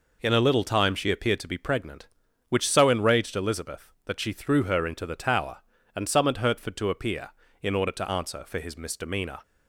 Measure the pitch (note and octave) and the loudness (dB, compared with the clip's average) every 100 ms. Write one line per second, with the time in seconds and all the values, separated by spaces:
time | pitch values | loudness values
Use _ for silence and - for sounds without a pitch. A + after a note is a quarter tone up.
0 | _ _ A2+ A#2 B2+ B2+ G2+ A2 G2 F#2 | _ _ 2 4 4 2 2 4 4 2
1 | G2 F2+ A#2 G2 - F2+ - C3 D#2+ C#2+ | -2 0 0 -2 -2 -8 -2 -4 -4 -18
2 | - _ _ _ _ B2 - - C#3 A#2 | -20 _ _ _ _ -2 4 6 6 6
3 | G#2+ A#2 - G2+ G2 F#2+ E2 C#2+ - _ | 4 4 2 -4 -2 -4 -8 -14 -18 _
4 | - G2 A2+ - - C#3+ G2 F2+ E2 E2+ | -10 -6 -6 -6 0 0 2 0 0 -6
5 | E2+ D#2+ - A#2 C#2+ - _ _ _ - | -8 -4 0 0 -2 -12 _ _ _ -8
6 | G2+ D3 C#3+ B2 A#2+ A2+ - - G#2 F2+ | 2 4 2 2 0 0 -6 -4 -4 -2
7 | A#2 E2 - _ _ _ G2+ G2 F#2+ - | -4 -6 -10 _ _ _ -2 0 0 -2
8 | G2 F#2 E2 D2+ - F#2 E2+ E2 E2 - | -4 -4 -4 -12 -10 -10 -8 -12 -12 -10
9 | E2 G2 F2 C2+ _ _ | -6 -6 -6 -10 _ _